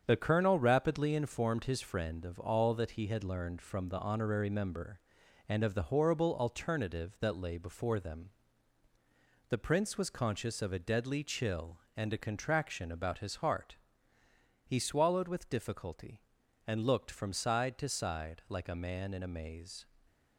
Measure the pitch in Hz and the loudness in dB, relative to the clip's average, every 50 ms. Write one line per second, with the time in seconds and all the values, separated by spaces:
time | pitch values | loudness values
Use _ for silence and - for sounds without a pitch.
0 | _ - 117 - - - 156 175 185 190 190 160 120 117 123 131 - 160 147 143 | _ 4 4 4 6 4 4 6 6 6 6 6 8 8 6 6 4 2 0 2
1 | 143 151 151 151 147 - - - 117 113 113 117 - 131 131 123 - - - 92 | 0 2 2 2 0 -2 0 0 2 2 2 0 0 0 -2 -2 -2 -2 -2 -2
2 | 82 80 82 82 82 87 87 - 113 110 110 113 113 117 113 113 117 110 - - | -2 -2 -4 -6 -6 -8 -8 -6 -2 2 4 6 6 4 4 2 0 -2 -2 -4
3 | 110 101 113 107 98 92 92 90 87 87 87 87 - - - 98 92 90 92 90 | -2 -2 -2 -2 -2 -2 -2 -2 -2 -2 -4 -6 -8 -4 -4 -4 -2 -2 -4 -4
4 | - 101 107 113 110 107 107 104 104 101 101 104 101 95 82 82 85 - 98 - | -2 -2 0 0 2 2 2 2 2 2 2 0 0 0 -2 -4 -6 -8 -10 -16
5 | _ _ _ _ - - - - _ - 107 107 110 107 92 101 85 - 135 147 | _ _ _ _ -20 -20 -20 -20 _ -2 2 2 2 2 2 0 0 2 2 4
6 | 156 165 170 151 165 170 160 - 120 117 - - - - 165 151 110 87 82 82 | 4 4 4 4 2 2 2 0 -2 -2 -2 -4 -2 -2 0 0 0 -2 -2 -4
7 | 82 92 - _ - 107 87 90 92 85 85 85 87 107 - - 123 117 113 104 | -4 -6 -6 _ -2 0 0 0 -4 -4 -4 -4 -8 -10 -8 -4 0 0 0 0
8 | 85 82 78 80 87 98 _ _ _ _ _ _ _ _ _ _ _ _ _ _ | 0 -4 -8 -8 -12 -16 _ _ _ _ _ _ _ _ _ _ _ _ _ _
9 | _ _ _ _ _ _ _ _ _ _ 127 113 - - 151 190 214 - - - | _ _ _ _ _ _ _ _ _ _ -4 -4 2 2 2 2 2 0 -2 -4
10 | 185 - - - 123 110 104 - - 117 - - 110 95 92 92 85 - 113 120 | -4 -4 -2 0 0 0 0 0 -4 -4 -2 -2 -2 -2 -2 -4 0 2 0 0
11 | 120 131 139 143 147 - - - 127 107 90 80 80 82 82 - - _ _ - | 2 0 -4 -4 -2 -4 -4 0 0 0 0 0 -4 -8 -12 -16 -20 _ _ -4
12 | 110 107 110 101 - 110 104 98 - - 156 160 147 - - - 92 82 82 82 | -2 -2 -2 -2 -2 -4 -4 -4 0 2 2 2 0 -2 -8 -8 -6 -6 -4 -2
13 | 95 92 85 - 104 101 - - - 156 113 - - - - - _ _ _ _ | -2 -2 -2 -4 -6 -8 -6 -2 0 0 0 0 -4 -12 -20 -20 _ _ _ _
14 | _ _ _ _ _ _ _ _ _ _ _ _ _ - 131 123 - - - 143 | _ _ _ _ _ _ _ _ _ _ _ _ _ -2 -2 0 0 0 2 4
15 | 156 170 180 185 185 175 175 175 - - - 117 - - 101 - - 87 80 - | 4 4 4 2 0 -2 -6 -8 -4 -4 -4 -2 -2 -4 -8 -6 -8 -10 -10 -10
16 | - - - - _ _ _ _ _ _ _ _ _ - 110 110 110 131 131 107 | -14 -16 -16 -18 _ _ _ _ _ _ _ _ _ -2 -2 0 4 4 4 4
17 | - - - - 107 98 92 - - 123 113 117 123 131 120 - 147 135 - - | 2 -6 -8 -6 -4 -4 -4 -2 0 2 2 2 2 0 -2 -4 -4 -4 -2 -2
18 | 117 92 82 80 78 78 82 - - - 98 90 - - 87 85 87 90 90 90 | -2 -2 -2 -4 -6 -8 -10 -14 -10 -6 -6 -6 -4 -4 -4 -4 -4 -4 -4 -4
19 | 95 98 95 92 92 90 87 80 80 78 80 82 85 - - - - _ _ - | -4 -4 -4 -4 -4 -6 -6 -6 -8 -8 -10 -12 -12 -12 -14 -16 -16 _ _ -20
20 | _ _ _ _ _ _ _ | _ _ _ _ _ _ _